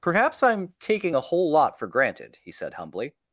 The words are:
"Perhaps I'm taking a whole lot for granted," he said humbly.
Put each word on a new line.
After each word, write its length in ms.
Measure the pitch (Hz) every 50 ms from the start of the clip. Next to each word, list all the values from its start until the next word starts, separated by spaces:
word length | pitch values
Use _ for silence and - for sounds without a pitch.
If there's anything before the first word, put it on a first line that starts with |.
"Perhaps 420 | - 180 165 208 240 320 - - 277
I'm 300 | 247 226 202 185 175 _ _
taking 360 | - - 214 202 - 180 160
a 80 | 131
whole 300 | - - 170 175 185 160
lot 260 | 151 156 139 113 -
for 100 | - 113
granted," 520 | 92 85 123 135 113 85 - - - - _ _
he 80 | 87
said 240 | - - 90 71 -
humbly. 400 | 90 85 78 85 92 120 147 _ _ _ _